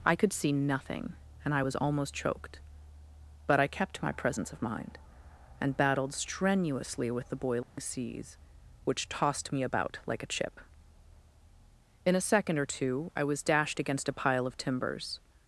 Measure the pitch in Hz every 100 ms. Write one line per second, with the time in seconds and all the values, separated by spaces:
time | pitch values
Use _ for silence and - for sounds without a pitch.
0 | 160 170 202 - 151 143 143 139 - -
1 | - - - - 147 143 135 - 147 147
2 | 143 - - - - - - - - -
3 | - - - - - 143 139 - 190 -
4 | 147 147 127 - - - 113 - - -
5 | - - - - - - 143 131 139 135
6 | 135 - - - 190 196 170 131 - -
7 | 120 123 - 135 131 120 127 - - -
8 | 120 - - - - - - - - 131
9 | - - 147 - - 139 127 107 69 -
10 | - 120 - - - - - - - -
11 | - - - - - - - - _ _
12 | 185 185 - 214 - 151 139 - 131 127
13 | 170 - 147 147 - 151 151 - 147 139
14 | - - 139 127 127 - - 127 - -
15 | - - _ _